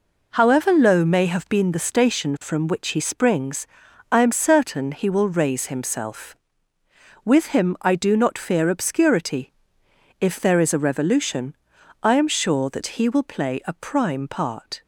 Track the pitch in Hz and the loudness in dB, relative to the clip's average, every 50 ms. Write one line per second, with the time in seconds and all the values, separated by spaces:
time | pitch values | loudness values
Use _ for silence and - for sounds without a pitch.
0 | _ _ _ _ _ _ - - 233 233 254 302 - 403 370 320 247 214 185 175 | _ _ _ _ _ _ 2 4 4 6 4 4 4 4 4 6 6 6 6 4
1 | 170 165 180 180 185 175 175 190 - _ 214 202 196 180 170 175 - - - 247 | 4 2 2 2 2 0 -2 -6 -4 _ 0 0 0 0 -2 -2 -4 -2 0 2
2 | 247 240 - - - 151 139 143 - - 170 151 160 160 180 - - - - 156 | 2 2 0 -2 -4 -4 -4 -4 -6 -4 -2 -2 0 -2 -2 -4 -4 -6 -6 -4
3 | - - - _ 247 247 208 139 131 135 135 - - _ _ _ _ _ _ - | -4 -6 -4 _ 0 0 2 0 -4 -6 -8 -10 -12 _ _ _ _ _ _ -20
4 | _ _ - 233 240 240 233 - - - 311 302 254 - - 139 135 139 147 - | _ _ 2 2 2 2 0 -2 2 4 4 4 2 0 -6 -6 -6 -6 -6 -4
5 | - 202 185 196 208 202 165 170 156 139 131 123 - - 139 127 120 - - - | -4 -2 0 0 -2 0 0 -2 -2 0 -2 -4 -6 -8 -8 -8 -6 -6 -8 -8
6 | 110 110 107 - - - - _ _ _ _ _ _ _ _ _ _ _ _ _ | -8 -10 -12 -14 -20 -20 -20 _ _ _ _ _ _ _ _ _ _ _ _ _
7 | _ - - _ _ 208 262 320 - - - 254 180 180 180 - - 185 185 180 | _ -20 -20 _ _ 2 2 2 2 2 0 0 2 0 -2 -2 0 0 0 0
8 | - 202 214 220 240 - - - - - 190 165 160 170 185 - - - - - | 2 0 2 2 2 0 -2 -6 -4 -2 0 0 2 0 -2 -2 -6 -4 0 2
9 | 330 320 247 170 - - - 131 127 _ _ _ _ _ _ _ _ _ _ _ | 2 2 2 0 -2 -4 -8 -8 -8 _ _ _ _ _ _ _ _ _ _ _
10 | _ _ _ _ 190 190 180 - - 196 180 175 165 156 - 147 147 143 135 - | _ _ _ _ -2 -2 -2 0 0 2 4 4 2 2 0 0 0 0 0 0
11 | 147 170 240 285 - - - 135 123 135 - _ _ _ _ _ _ - - _ | 0 0 0 0 0 -2 -6 -6 -8 -8 -12 _ _ _ _ _ _ -20 -20 _
12 | - 214 240 277 302 302 - - - 202 151 135 135 135 - - - - - - | 0 2 2 2 2 0 -2 -4 0 0 0 0 0 -4 -6 -8 -10 -8 -4 -2
13 | 226 240 220 285 277 - - - 147 131 127 131 _ - 165 _ - - - 285 | -2 0 0 -2 -2 -2 -6 -4 -4 -4 -4 -6 _ -10 -12 _ -14 -4 -2 -2
14 | 247 185 139 135 139 139 - - 165 127 113 110 _ _ - - _ | -2 -2 -2 -4 -6 -8 -6 -6 -6 -6 -6 -10 _ _ -16 -16 _